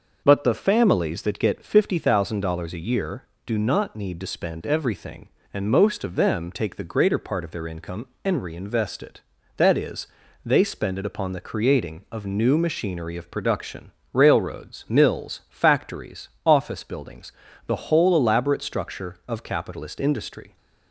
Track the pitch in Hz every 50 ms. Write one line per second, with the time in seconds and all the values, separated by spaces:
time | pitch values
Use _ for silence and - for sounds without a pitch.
0 | _ _ _ _ _ 143 143 139 - 127 113 - - - 208 233 240 202 127 90
1 | 85 78 82 104 - 107 101 - - 107 95 - - - - 208 208 - 190 160
2 | - 139 113 101 98 - 107 104 95 92 87 87 85 82 90 85 82 107 123 107
3 | 80 78 95 123 _ _ _ _ _ - 113 107 107 117 143 190 208 - _ 107
4 | 104 95 87 85 95 - - - - 82 82 82 - - 147 160 156 127 101 -
5 | - - 64 - 90 - _ _ _ _ - 101 98 104 117 151 196 214 - -
6 | - 92 87 127 190 196 117 87 85 87 - - 110 98 - - 92 87 - 131
7 | 156 190 175 127 - - 107 92 82 80 - 87 80 82 80 82 - - 90 98
8 | 120 _ _ _ _ 190 185 131 92 85 80 87 95 101 117 117 107 - - -
9 | - 64 _ - _ _ _ _ _ _ _ - 165 190 165 113 78 80 - -
10 | - _ _ _ _ - _ _ _ 113 123 160 202 - - _ 107 95 92 95
11 | 95 98 - - 98 92 92 90 _ - - 107 107 131 143 123 87 80 80 82
12 | - _ - 113 104 101 98 104 113 123 143 160 170 170 - - - 101 90 85
13 | 82 82 85 85 82 _ - 107 98 117 92 - - - - - - - _ _
14 | _ _ - 123 139 151 139 113 95 78 - 53 - - - - - - 110 139
15 | 151 123 87 - - - - - _ _ _ - - 160 147 131 - - - 76
16 | - - - - - _ _ _ _ 165 156 139 - - 101 - - - 92 82
17 | - - 58 64 - - _ _ - - - - - - 113 - - - 156 160
18 | 175 185 180 160 127 110 107 120 127 139 139 127 - - - 107 85 - - -
19 | 98 90 90 _ _ - 120 110 - - 101 85 82 - 85 82 76 76 - -
20 | - 147 147 110 - - - - - - _ _ _ _ _ _ _ _